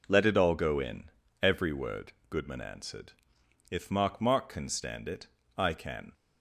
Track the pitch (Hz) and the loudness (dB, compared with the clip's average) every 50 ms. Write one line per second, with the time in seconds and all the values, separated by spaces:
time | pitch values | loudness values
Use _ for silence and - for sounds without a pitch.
0 | _ - 95 101 101 110 98 101 92 85 85 78 85 78 73 71 65 60 52 50 | _ 6 6 6 6 6 6 6 6 6 4 2 0 0 0 0 -2 -4 -8 -12
1 | - - _ _ _ _ _ _ - 98 92 - 95 80 73 67 65 58 50 50 | -16 -18 _ _ _ _ _ _ 2 2 4 4 0 -2 -2 -2 -4 -6 -6 -8
2 | 50 - _ _ _ _ - 80 69 69 67 64 53 50 50 50 - - - - | -10 -14 _ _ _ _ -4 -4 -4 -4 -10 -10 -10 -12 -12 -12 -14 -14 -14 -14
3 | - - _ _ _ _ _ _ _ _ _ _ _ - 98 87 - - 98 98 | -16 -18 _ _ _ _ _ _ _ _ _ _ _ -6 -6 -6 -4 -2 0 2
4 | 101 98 - - 110 120 131 123 - - - 90 69 65 - - - 62 57 57 | 2 0 0 0 2 2 2 2 0 -6 -10 -10 -8 -6 -6 -6 -6 -8 -10 -8
5 | 57 - 90 - - _ _ _ _ _ _ - 95 87 82 - - 78 62 50 | -8 -10 -10 -10 -12 _ _ _ _ _ _ -2 -2 -2 -2 -4 -8 -10 -10 -10
6 | 50 - - _ _ _ _ _ | -12 -16 -20 _ _ _ _ _